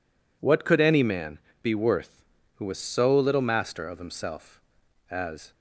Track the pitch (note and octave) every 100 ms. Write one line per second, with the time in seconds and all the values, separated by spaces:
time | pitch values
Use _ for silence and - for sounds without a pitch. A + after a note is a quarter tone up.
0 | _ _ _ _ B2 D#3+ - D#3+ D#3 D#3
1 | A#2+ F#2 D#2 D#2 _ _ A#2 G#2+ A2+ F2+
2 | - _ _ _ _ _ G2+ F#2 - -
3 | B2+ C#3 C3+ C#3 B2 A2+ F#2+ - E2 F2
4 | E2+ - F#2 D#2 - _ _ _ _ _
5 | _ F2+ F2 D#2 - _